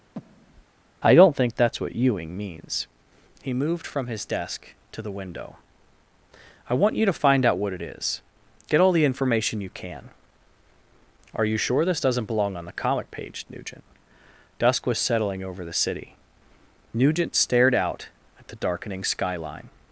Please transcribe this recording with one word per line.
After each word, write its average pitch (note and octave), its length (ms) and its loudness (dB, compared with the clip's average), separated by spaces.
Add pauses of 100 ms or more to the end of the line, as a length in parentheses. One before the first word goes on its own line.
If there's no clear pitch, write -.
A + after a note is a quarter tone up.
(1040)
I A#2+ 100 8
don't D#3+ 200 10
think B2 220 0
that's A#2+ 240 2
what F2+ 160 -4
Ewing F#2+ 400 0
means." G2 500 -8 (540)
He C3 120 -4
moved D#3 320 -2
from B2+ 220 -6
his A2+ 180 -6
desk - 420 -6 (260)
to - 80 -8
the G#2 100 -6
window. F#2 460 -10 (1120)
"I B2 60 2
want E3+ 200 2
you G#3+ 100 2
to G3 80 2
find C#3 320 4
out G2+ 120 4
what G2 160 -2
it F2 80 -8
is. - 400 -8 (480)
Get D3+ 100 4
all F#3 140 4
the D#3+ 100 4
information B2+ 560 0
you G2 100 -6
can." F2+ 440 -12 (1200)
"Are A2 100 2
you A2 120 0
sure C3 260 0
this F3 160 0
doesn't A#2+ 300 0
belong G2+ 260 0
on E2+ 100 -8
the F2 140 -10
comic B2+ 320 -2
page, - 380 -12
Nugent?" - 340 -14 (760)
Dusk B2 280 2
was B2 100 0
settling G2+ 460 0
over F#2 220 -8
the E2 80 -8
city. - 420 -4 (800)
Nugent D#3 420 2
stared B2 400 4
out F2+ 320 -2 (320)
at - 80 -20
the - 80 -12
darkening F#2 480 -4
skyline. F2 680 -6 (180)